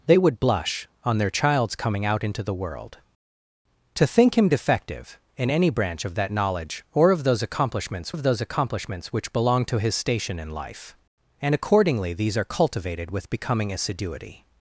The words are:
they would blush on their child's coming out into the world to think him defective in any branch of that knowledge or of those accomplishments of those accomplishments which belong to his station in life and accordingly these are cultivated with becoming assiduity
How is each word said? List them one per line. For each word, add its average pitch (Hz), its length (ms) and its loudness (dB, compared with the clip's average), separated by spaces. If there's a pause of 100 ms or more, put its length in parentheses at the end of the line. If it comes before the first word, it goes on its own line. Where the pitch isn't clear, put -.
they 170 100 10
would 170 220 4
blush 107 480 -2 (160)
on 113 160 0
their 101 100 2
child's 139 460 0
coming 104 300 -2
out 104 180 0
into 107 200 -6
the 98 120 -4
world 90 420 -8 (960)
to 147 140 4
think 240 300 6
him 208 120 6
defective - 720 -2 (180)
in 127 140 -2
any 170 180 2
branch 95 360 -4
of 90 100 -6
that 98 160 -2
knowledge 95 520 -2 (100)
or 165 180 6
of 165 120 0
those 123 200 2
accomplishments 107 720 -4
of 156 120 -8
those 123 200 0
accomplishments 104 720 -4
which - 200 -4
belong 123 340 2
to 117 140 0
his 107 140 0
station 104 460 -4
in 78 100 -10
life 78 460 -12 (440)
and 143 140 0
accordingly 135 600 2
these 104 220 0
are 107 80 0
cultivated 85 680 -2
with 95 180 -6
becoming 110 420 -2
assiduity 87 720 -8 (180)